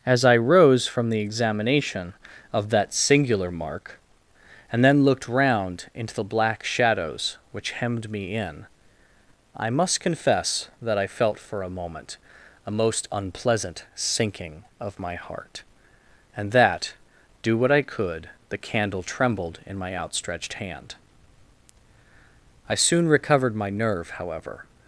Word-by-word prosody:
As 125 0 +4
I 120 -1 +9
rose 130 0 +7
from 120 -2 -2
the 110 -1 0
examination 105 -2 -1 0.4
of 105 0 -2
that 110 - +2
singular 120 -11 +3
mark 80 -4 -10 0.8
and 120 +2 +2
then 140 +1 +7
looked 135 -1 +2
round 115 -8 +1
into 115 -3 -9
the 110 - -4
black 110 +1 -1
shadows - - 0 0.2
which - - -6
hemmed 120 -2 -4
me 100 -2 -7
in, 100 -9 -6 0.9
I 110 - -3
must 175 +10 +2
confess 170 -5 0
that 110 -3 -2
I 100 0 0
felt 105 +2 -1
for 100 -3 -9
a 90 - -8
moment 85 -4 -11 0.5
a - - -9
most 110 +1 0
unpleasant 100 -2 -3
sinking 90 -8 -2 0.2
of - - -10
my 90 0 -7
heart, - - -13 0.7
and 100 -1 -6
that, 125 -1 +4 0.5
do 115 0 +2
what 125 +3 +2
I 145 0 +7
could, - - -6 0.2
the - - -4
candle 100 -4 -3
trembled 95 -8 -2
in 100 - -11
my 95 -1 -7
outstretched 90 - -6
hand. - - -11 1.7
I - - +1
soon 170 -1 +5
recovered 140 -5 +3
my 100 -2 -3
nerve, 100 -4 -3
however - - -10
110 Hz, 135 wpm, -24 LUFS, 95-125 Hz, 1.7 s, I